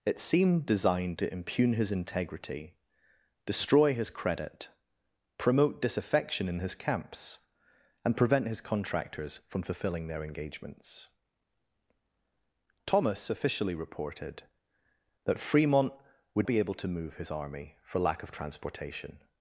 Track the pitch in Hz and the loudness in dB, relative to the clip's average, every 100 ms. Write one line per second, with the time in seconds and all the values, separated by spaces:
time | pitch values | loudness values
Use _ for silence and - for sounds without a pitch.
0 | - - - 175 185 170 139 104 98 90 | 0 4 4 6 6 4 2 4 4 2
1 | 90 82 98 90 87 - 123 113 104 95 | -2 -2 -4 -4 -4 2 2 2 0 0
2 | 87 92 85 76 - 73 78 _ _ _ | -2 -4 -4 -8 -8 -8 -10 _ _ _
3 | _ _ _ _ - - - 143 151 120 | _ _ _ _ -2 0 6 6 6 2
4 | 110 - 92 82 78 - - _ _ _ | -4 -2 -2 -2 -6 -12 -16 _ _ _
5 | _ _ _ - - 131 147 - 123 - | _ _ _ 0 2 4 2 2 0 0
6 | - 151 147 - 92 87 92 - - 107 | 2 0 0 -4 -2 -2 -2 -2 -2 -2
7 | - - - - _ _ _ _ _ _ | -4 -4 -2 -4 _ _ _ _ _ _
8 | 117 110 120 139 107 110 - 107 98 82 | -2 2 4 4 2 -6 -2 -2 0 -4
9 | - - 73 - _ 92 87 87 98 85 | -4 -8 -8 -10 _ -6 -4 -4 -4 -4
10 | 82 78 78 76 78 - - - - - | -6 -6 -6 -8 -10 -10 -14 -12 -12 -12
11 | - _ _ _ _ _ _ _ _ _ | -16 _ _ _ _ _ _ _ _ _
12 | _ _ _ _ _ _ _ _ - 202 | _ _ _ _ _ _ _ _ 0 2
13 | 131 98 - 110 139 - 101 82 80 - | 2 0 -2 -2 0 0 -2 -2 -6 -6
14 | 76 - 73 71 - _ _ _ _ _ | -8 -8 -12 -12 -20 _ _ _ _ _
15 | _ _ - - - 147 151 139 131 - | _ _ -2 -2 4 4 6 4 4 -4
16 | _ _ _ 104 101 113 98 95 95 85 | _ _ _ 0 2 2 2 -2 -4 -4
17 | 80 - 82 78 73 71 73 _ - 92 | -6 -8 -6 -6 -6 -10 -12 _ -4 0
18 | 87 78 - - 76 - 71 - 73 - | 2 0 -8 -8 -8 -6 -8 -8 -10 -10
19 | 69 - _ _ | -12 -16 _ _